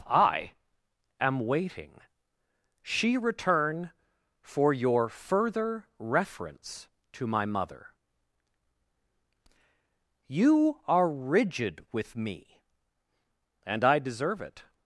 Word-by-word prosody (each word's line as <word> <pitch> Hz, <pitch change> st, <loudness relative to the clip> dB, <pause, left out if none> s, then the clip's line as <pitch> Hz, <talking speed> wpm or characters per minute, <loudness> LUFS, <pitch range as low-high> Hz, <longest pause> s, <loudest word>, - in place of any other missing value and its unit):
'I -, -, +4 dB, 0.7 s
am 135 Hz, 0 st, +1 dB
waiting,' 150 Hz, +11 st, -4 dB, 0.8 s
she 235 Hz, +3 st, +1 dB
return, 175 Hz, -8 st, 0 dB, 0.5 s
'for 145 Hz, +1 st, +2 dB
your 120 Hz, -3 st, +2 dB
further 220 Hz, -, -2 dB
reference 110 Hz, -, -4 dB, 0.2 s
to 125 Hz, -, -6 dB
my 110 Hz, -2 st, 0 dB
mother.' 105 Hz, -1 st, -6 dB, 2.3 s
'You 300 Hz, -, +4 dB
are 175 Hz, +1 st, +5 dB
rigid 135 Hz, -, -1 dB
with 110 Hz, +1 st, -6 dB
me, 105 Hz, -9 st, -9 dB, 1.0 s
and 110 Hz, +4 st, -4 dB
I 145 Hz, +4 st, +7 dB
deserve 130 Hz, -5 st, -4 dB
it. -, -, -14 dB
145 Hz, 85 wpm, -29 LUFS, 115-195 Hz, 2.3 s, I